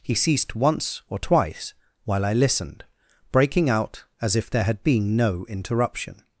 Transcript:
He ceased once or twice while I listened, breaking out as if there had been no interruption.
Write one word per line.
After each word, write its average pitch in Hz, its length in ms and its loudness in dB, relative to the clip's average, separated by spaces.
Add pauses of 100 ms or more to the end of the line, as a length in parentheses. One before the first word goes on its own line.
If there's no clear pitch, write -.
He 120 140 -2
ceased - 400 0
once 139 540 -2
or 104 100 -6
twice 104 540 0 (320)
while 98 200 0
I 104 80 0
listened, 117 500 0 (480)
breaking 143 380 4
out 110 340 -2 (180)
as 110 140 -2
if 113 140 -2
there 113 140 0
had 107 200 -2
been 107 320 2
no 101 320 0
interruption. 110 760 -4 (160)